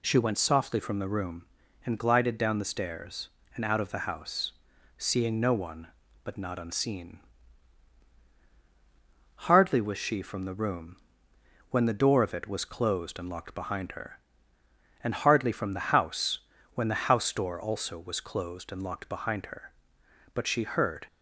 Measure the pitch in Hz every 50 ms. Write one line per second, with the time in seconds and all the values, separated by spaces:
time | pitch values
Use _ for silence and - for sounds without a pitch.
0 | - - - 131 113 113 101 - - - 147 135 - - - 107 - - 104 101
1 | 98 98 104 107 95 87 85 85 - _ _ _ _ _ _ _ - 123 113 101
2 | - 117 120 123 120 123 117 113 117 110 110 104 98 - - - 95 85 85 85
3 | 85 87 - - - - _ _ _ _ - - 110 107 107 107 104 95 - 101
4 | - 95 82 82 80 - - - - - - _ _ _ _ _ _ - _ -
5 | - - - 123 117 113 110 110 117 127 123 104 90 82 80 80 80 - _ _
6 | _ _ - - _ 104 95 98 95 90 90 90 85 85 - - - 120 104 92
7 | 85 87 90 - - - - - - - - - _ - - - - _ _ -
8 | - _ - - - _ _ _ _ - _ - _ _ _ _ _ _ _ _
9 | _ _ _ _ _ _ _ - - - 170 185 190 - - 123 104 104 98 -
10 | - - 113 98 90 - - 95 95 95 92 98 110 104 92 85 82 82 90 -
11 | _ _ _ _ _ _ _ _ _ _ _ - - _ - 123 120 113 110 101
12 | 135 139 139 131 110 - - 87 - 107 101 98 - - - - 120 110 98 90
13 | 85 85 - - 90 90 87 82 - - - - 90 - 101 98 95 90 - -
14 | 57 - - - _ _ _ _ _ _ _ _ _ _ _ _ _ _ _ _
15 | - 120 107 - - 147 151 139 127 120 107 - 110 101 98 90 - - - -
16 | 87 78 - - - - - - _ _ _ _ _ _ _ - 117 110 107 -
17 | - - 127 113 - - - - 98 90 87 85 95 107 110 - - - 87 82
18 | 82 90 87 - - - - 107 90 85 87 90 - - 95 92 95 92 - -
19 | - - 98 - - 113 110 98 - - - - - - _ _ _ _ _ _
20 | _ _ - - - - _ 123 117 - - 120 110 - - - 139 87 78 71
21 | - - _ _